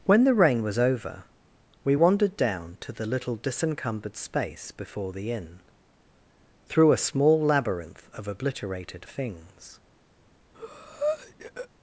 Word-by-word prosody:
When 210 +4 +7
the 265 0 +6
rain 155 - +5
was 105 +2 -3
over 125 -1 0 0.6
we 140 0 +3
wandered 190 +6 +4
down 90 -7 -2
to - - -10
the 110 - -7
little 125 +1 -3
disencumbered 130 -3 -4
space - - -5
before 95 -2 -8
the 100 +5 -6
inn, 90 -6 -8 1.1
through 160 -1 +6
a - - +2
small 155 +3 +4
labyrinth 135 - -1
of 105 - -12
obliterated 95 -5 -6
things. 95 -10 -11
120 Hz, 115 wpm, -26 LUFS, 100-150 Hz, 1.1 s, When